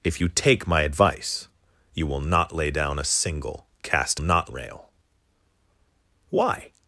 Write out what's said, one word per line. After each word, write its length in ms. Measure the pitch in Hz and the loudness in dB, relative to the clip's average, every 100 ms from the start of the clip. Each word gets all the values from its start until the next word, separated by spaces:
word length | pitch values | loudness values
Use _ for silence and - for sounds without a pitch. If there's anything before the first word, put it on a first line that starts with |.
If 160 | 87 - | -2 0
you 80 | 90 | 0
take 380 | - 139 117 | 2 4 2
my 160 | - 80 | 2 2
advice, 640 | 76 73 98 - - - - _ _ _ _ | 2 6 4 4 -8 -8 -12 _ _ _ _
you 140 | - 76 | -6 -4
will 140 | 69 | -2
not 340 | 73 85 85 | 2 2 0
lay 160 | 82 76 | -2 -2
down 260 | 76 73 73 | -2 -4 -4
a 60 | |
single 640 | 71 - 95 78 - - _ _ | -2 -2 -2 -4 -8 -12 _ _
cast 360 | - 71 65 - | -2 -2 0 -2
not 340 | 78 82 - | 2 2 0
rail." 380 | 64 62 - - _ _ _ _ _ _ _ _ _ _ _ _ _ _ | -10 -12 -16 -20 _ _ _ _ _ _ _ _ _ _ _ _ _ _
"Why?" 460 | - 254 - - _ | 0 0 -2 -8 _